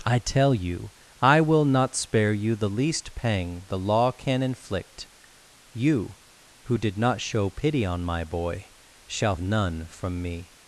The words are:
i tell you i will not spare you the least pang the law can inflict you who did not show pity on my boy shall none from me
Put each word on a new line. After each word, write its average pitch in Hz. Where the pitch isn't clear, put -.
i 123
tell 135
you 92
i 143
will 156
not 131
spare 107
you 107
the 104
least 135
pang 90
the 95
law 107
can 131
inflict -
you 120
who 120
did 101
not 117
show 101
pity 147
on 87
my 85
boy 85
shall 104
none 90
from 90
me 87